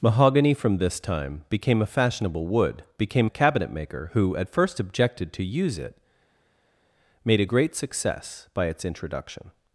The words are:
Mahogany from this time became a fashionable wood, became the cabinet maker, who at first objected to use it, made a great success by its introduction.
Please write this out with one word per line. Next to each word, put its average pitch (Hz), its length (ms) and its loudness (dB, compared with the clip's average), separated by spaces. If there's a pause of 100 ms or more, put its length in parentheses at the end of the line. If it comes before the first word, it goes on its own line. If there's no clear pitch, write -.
Mahogany 135 520 6
from 101 240 0
this 87 200 0
time 73 500 -6
became 113 300 2
a 107 60 2
fashionable 95 640 -2
wood, 90 340 0 (160)
became 113 300 0
the 110 60 0
cabinet 143 400 0
maker, 76 420 -10
who 95 240 2
at 95 140 -4
first 185 300 -2
objected 95 520 -2
to 95 120 -6
use 123 340 -4
it, 65 200 -12 (1200)
made 110 160 4
a 101 60 2
great 123 320 0
success - 800 -8
by 92 100 0
its 82 180 -4
introduction. 82 680 -10 (240)